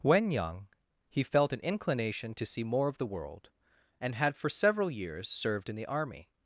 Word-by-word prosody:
When 190 +9 +6
young, 90 - -3 0.4
he 140 - +1
felt 145 +2 +4
an - - -3
inclination 115 - -1
to 115 - -4
see 115 +2 0
more 125 +5 +2
of 145 -1 -3
the 130 - -2
world, 100 -5 -9 0.5
and 125 -1 -3
had 145 +3 +3
for 150 - -2
several 205 +4 +4
years 95 - -6
served 105 -1 -1
in 110 - -6
the 110 +1 -6
army. 145 -2 -4
125 Hz, 195 wpm, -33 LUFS, 110-150 Hz, 0.5 s, When